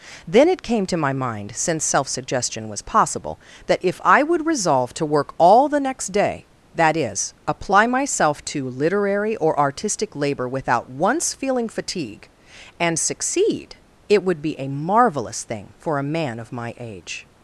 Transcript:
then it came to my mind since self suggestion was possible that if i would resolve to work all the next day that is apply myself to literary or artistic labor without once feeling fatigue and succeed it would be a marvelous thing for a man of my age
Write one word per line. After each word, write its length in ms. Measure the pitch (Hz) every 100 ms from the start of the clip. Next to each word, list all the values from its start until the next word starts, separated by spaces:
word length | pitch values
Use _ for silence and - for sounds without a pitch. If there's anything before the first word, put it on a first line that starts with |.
| - - -
then 220 | 196 320
it 140 | 370
came 220 | - 233 190
to 100 | 175
my 160 | 143
mind 420 | 135 127 107 101
since 280 | - - 160
self 240 | - 160 135
suggestion 640 | - 127 131 120 110 110
was 120 | 104
possible 580 | - 220 175 107 78 80 - - -
that 160 | 180
if 180 | 185 -
i 200 | 170 208
would 220 | 302 339
resolve 480 | 311 302 175 131 123
to 100 | -
work 300 | 156 147 139 -
all 320 | 170 226 285
the 100 | 294
next 280 | 269 262 -
day 400 | 196 151 82 _ _ _
that 220 | - 160 156
is 380 | 120 98 - _ -
apply 400 | 151 - 196 233
myself 560 | 254 277 - 160 143 -
to 240 | 147 131
literary 640 | 127 156 202 202 202 214 226
or 240 | 156 147
artistic 560 | 139 - 214 - - 143
labor 320 | 143 131 127
without 420 | 135 131 120 101
once 440 | 131 190 302 -
feeling 340 | - 269 254 226
fatigue 640 | - - 185 120 - - _ _ - - _
and 180 | 170 160
succeed 760 | - - - 339 415 123 69 - _ _ -
it 160 | 208
would 160 | 185 165
be 180 | 151 -
a 120 | 135
marvelous 720 | 139 160 214 247 143 98 -
thing 300 | - 110 98 -
for 200 | - 143
a 120 | 139
man 300 | 165 147 113
of 100 | 113
my 240 | 123 117 -
age 500 | 120 95 - - - _